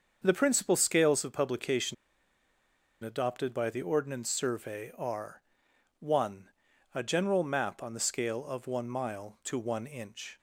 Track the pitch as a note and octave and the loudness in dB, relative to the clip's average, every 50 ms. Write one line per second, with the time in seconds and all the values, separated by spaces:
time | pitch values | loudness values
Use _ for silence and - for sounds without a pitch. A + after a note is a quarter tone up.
0 | _ _ _ _ - F#3 F3+ - C4+ C#4+ B3 - - - F3+ - - - - E3 | _ _ _ _ 2 2 4 6 4 4 4 2 4 2 4 4 4 4 6 6
1 | D#3+ D3+ D3 C3+ - C3+ - - C#3+ A#2 B2 A2+ - - C3+ B2 - - B2 _ | 6 6 6 4 0 -4 0 -2 0 0 0 -4 0 0 0 0 0 -2 -8 _
2 | _ _ _ _ _ _ _ _ _ _ _ _ _ _ _ _ _ _ _ _ | _ _ _ _ _ _ _ _ _ _ _ _ _ _ _ _ _ _ _ _
3 | A2+ A2+ A2 C#3 B2+ B2 - - C#3+ C3 A#2+ B2+ A#2 A#2 A2 B2 - F3 D#3+ D3+ | -14 -6 -2 0 0 0 0 -2 -4 -2 0 0 0 0 0 -2 -2 2 2 2
4 | C#3 C#3 C#3 B2 A2+ - - - - B2+ A#2+ A2+ - A2+ G#2+ G#2 G#2+ - - - | 2 0 -8 -6 -4 -4 -2 0 0 0 0 -2 -6 -8 -8 -8 -10 -12 -8 -6
5 | D3+ B2 A2 G#2 G#2+ G#2 - - _ _ _ _ _ _ _ _ _ _ _ _ | -4 -2 -2 -4 -6 -10 -12 -18 _ _ _ _ _ _ _ _ _ _ _ _
6 | C#3+ D3 D#3 C#3 A#2 G#2 G2 F#2+ G2 - _ _ _ _ _ _ _ _ - C3+ | 0 2 2 4 4 2 -2 -10 -18 -20 _ _ _ _ _ _ _ _ -6 -6
7 | A#2+ A#2 D#3+ E3+ F#3+ G3 G3 F#3 E3 C#3+ C#3+ C#3 A#2+ G2+ - - B2+ A#2+ A2+ A2+ | -2 0 0 0 2 2 2 2 2 2 0 0 0 -2 -4 -8 -10 -8 -6 -4
8 | - - - - A#2+ A#2 A2 A#2+ C#3+ D3+ C3+ B2 - B2+ B2+ B2 A#2+ A#2+ B2 C3 | -4 -2 -2 -2 -2 -2 -2 -4 -6 -6 -8 -8 -6 -4 -4 -4 -4 -4 -4 -4
9 | C3 A2+ G#2 G2 G2+ G#2+ G#2 _ _ - - B2+ G#2+ A#2 A#2 A2 A2 C#3 C#3+ B2+ | -4 -4 -6 -8 -10 -14 -16 _ _ -4 -4 -2 -2 -2 -2 -2 -4 -8 -10 -12
10 | A2 G2+ - - - - - _ | -12 -12 -12 -14 -14 -14 -14 _